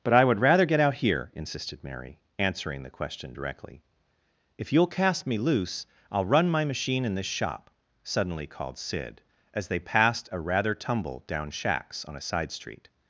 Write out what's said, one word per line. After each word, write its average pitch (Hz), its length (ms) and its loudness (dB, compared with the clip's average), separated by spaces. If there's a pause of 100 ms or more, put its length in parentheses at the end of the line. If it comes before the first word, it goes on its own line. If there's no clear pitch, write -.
"But 113 100 4
I 127 120 10
would 120 140 4
rather 165 260 6
get 151 140 2
out 143 160 4
here," 82 380 0
insisted - 500 -10
Mary, 65 360 -10 (180)
answering 80 460 -2
the 64 60 -12
question - 440 -8
directly. 69 500 -10 (760)
"If - 140 -6
you'll 165 160 6
cast 185 380 0
me 117 120 -2
loose, 113 480 0 (260)
I'll 101 140 0
run 156 240 4
my 156 140 2
machine 131 400 -2
in 101 120 0
this 95 100 -4
shop," - 440 -6 (340)
suddenly 87 420 -2
called 67 320 -8
Sid, 62 440 -8 (320)
as 98 140 -4
they 90 120 0
passed 113 520 2
a 90 80 -4
rather 98 340 2
tumble 80 520 -4
down 76 240 -4
shacks - 560 -4
on 76 120 -10
a 67 60 -12
side 82 300 -4
street. - 360 -16 (220)